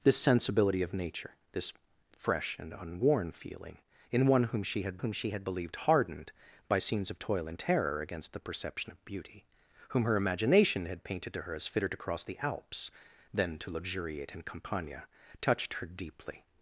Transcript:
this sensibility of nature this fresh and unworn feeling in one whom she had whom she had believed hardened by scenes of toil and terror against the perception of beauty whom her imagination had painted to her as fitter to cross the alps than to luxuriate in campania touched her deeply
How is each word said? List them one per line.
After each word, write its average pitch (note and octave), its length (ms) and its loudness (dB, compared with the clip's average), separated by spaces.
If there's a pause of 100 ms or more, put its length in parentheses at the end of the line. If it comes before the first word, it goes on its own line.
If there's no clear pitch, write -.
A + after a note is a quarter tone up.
this C3+ 140 8
sensibility G#2 640 6
of F2+ 140 -2
nature F2+ 400 -6 (160)
this - 220 -6 (440)
fresh - 400 -2
and D#2+ 160 -10
unworn F2+ 580 0
feeling - 460 -12 (320)
in B2+ 160 4
one C3 200 6
whom A2+ 180 -2
she - 180 -2
had F#2+ 160 -4
whom G#2+ 160 -4
she A2 160 -4
had G2 160 -4
believed F2+ 320 -4
hardened F2+ 560 2 (380)
by F#2+ 100 4
scenes G2+ 300 0
of F#2+ 100 -8
toil F2 280 -2
and E2 120 -8
terror E2 400 2
against D#2 320 -8
the E2+ 80 -8
perception - 540 -6
of - 120 -20
beauty - 380 -10 (460)
whom A#2+ 140 2
her A2 120 4
imagination G2+ 720 4
had F2 180 -8
painted F2+ 300 -6
to E2 80 -4
her E2+ 120 -6
as D#2 140 -4
fitter G2 220 0
to - 80 -4
cross - 260 -4
the - 160 -8
alps - 520 -6 (420)
than E2+ 240 0
to F#2 140 -8
luxuriate E2 600 -6
in - 80 -10
campania E2+ 640 -6 (360)
touched - 340 0
her - 100 -8
deeply - 600 -12 (160)